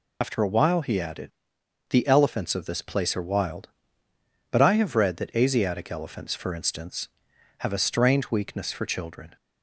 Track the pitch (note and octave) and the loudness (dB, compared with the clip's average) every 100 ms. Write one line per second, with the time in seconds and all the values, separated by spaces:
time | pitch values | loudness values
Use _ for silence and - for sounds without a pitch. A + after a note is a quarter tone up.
0 | _ _ G2+ - G#2 G#2+ D#3 F3 D3 G2+ | _ _ -4 0 0 2 2 2 0 -2
1 | E2 D#2 - _ _ _ _ _ _ B2+ | -2 -8 -12 _ _ _ _ _ _ 2
2 | C#3 C#3 C#3+ A2+ F2 F#2+ E2+ F2 - G#2 | 6 6 6 0 -4 -4 -4 -8 -4 -2
3 | F2+ F#2+ F2 G2+ F2+ E2+ - _ _ _ | -2 -4 0 0 0 -6 -14 _ _ _
4 | _ _ _ _ _ A#2 D3 G#3+ G3+ A#2 | _ _ _ _ _ 4 4 4 2 2
5 | G2 E2 G#2+ A#2 C3+ C3 F#2 F2 - E2 | 2 0 -4 0 2 2 0 -4 -6 -8
6 | D#2 - - - F#2+ E2+ - - E2 - | -8 -10 -10 -6 -6 -4 -6 -6 -10 -10
7 | - _ _ _ _ _ A2+ G2 - - | -12 _ _ _ _ _ -4 -2 -2 2
8 | B2 C#3 - G#2+ G2+ G2+ - - G#2 - | 4 4 0 -2 -2 -6 -8 -8 -6 -4
9 | E2 - E2 - _ _ | -6 -12 -18 -20 _ _